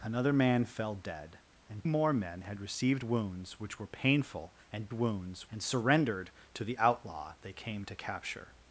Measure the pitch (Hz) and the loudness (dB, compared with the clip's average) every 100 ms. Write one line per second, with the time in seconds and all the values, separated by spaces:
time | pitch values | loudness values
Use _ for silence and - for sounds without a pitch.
0 | 110 120 135 143 127 123 117 - 110 101 | -2 2 4 6 6 6 2 -2 -4 -4
1 | 95 80 76 - - - - 107 160 156 | -6 -8 -10 -18 -20 -20 -12 -4 0 4
2 | 156 135 90 87 98 104 98 - 127 135 | 4 4 0 -6 -8 -8 -8 0 2 2
3 | 117 117 101 90 92 - 104 - 101 - | 2 0 0 -4 -10 -10 -10 -8 -12 0
4 | 131 143 131 82 80 - - 107 104 113 | 4 4 2 -6 -10 -16 -10 -10 -6 0
5 | 117 101 90 90 - 110 - 131 117 151 | 0 0 -6 -10 -12 -8 -2 0 4 6
6 | 135 95 90 - - - 107 123 113 117 | 4 0 -6 -14 -18 -8 -6 2 4 2
7 | - 80 76 - 95 95 113 107 98 98 | -4 -10 -10 -12 -14 -10 -8 -6 -8 -8
8 | - 92 - 107 - - - | -8 -6 -8 -10 -14 -20 -20